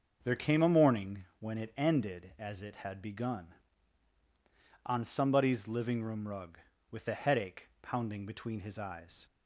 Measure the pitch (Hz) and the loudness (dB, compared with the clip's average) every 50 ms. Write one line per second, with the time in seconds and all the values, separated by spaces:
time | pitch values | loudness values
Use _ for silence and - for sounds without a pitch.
0 | _ _ _ _ _ 127 123 - - - 151 156 165 170 175 160 156 139 120 104 | _ _ _ _ _ -2 -2 0 2 2 4 6 6 8 8 8 8 8 6 4
1 | 95 98 101 98 95 _ _ _ 113 110 110 110 113 110 - - 143 160 165 139 | -2 -6 -10 -10 -12 _ _ _ -8 -6 -6 -6 -6 -8 -4 0 2 2 4 2
2 | 107 101 90 87 90 92 - - 110 104 104 92 104 104 101 - - 101 98 98 | 0 -2 -6 -10 -14 -18 -14 -10 -8 -8 -8 -8 -10 -12 -12 -10 -10 -10 -10 -8
3 | 95 107 101 104 120 127 123 98 87 82 - _ _ _ _ _ _ _ _ _ | -10 -10 -6 -4 -2 -2 -2 -4 -8 -14 -20 _ _ _ _ _ _ _ _ _
4 | _ _ _ _ _ _ _ _ _ _ _ _ _ _ - _ _ - 123 120 | _ _ _ _ _ _ _ _ _ _ _ _ _ _ -20 _ _ -2 -2 -2
5 | 113 - - - 139 139 135 139 135 131 127 113 101 113 113 120 117 117 123 117 | -2 -2 0 0 2 4 6 6 6 6 2 0 -2 -4 -4 -2 0 0 -2 -2
6 | 110 110 110 107 104 104 101 98 90 82 82 - - _ _ _ _ _ - 110 | -2 -4 -4 -6 -6 -6 -6 -8 -8 -12 -16 -20 -20 _ _ _ _ _ -12 -8
7 | - - 104 - - 143 143 120 101 92 - - - _ _ _ - - - 123 | -6 -6 -6 0 2 2 2 2 0 -4 -10 -16 -20 _ _ _ -8 -4 -2 -2
8 | 117 110 104 101 98 101 107 - - 117 113 104 92 107 101 110 104 95 87 85 | -2 -2 -4 -6 -8 -8 -10 -8 -8 -6 -6 -6 -6 -8 -8 -8 -8 -8 -10 -12
9 | 85 85 - - - _ _ _ _ | -12 -10 -12 -12 -12 _ _ _ _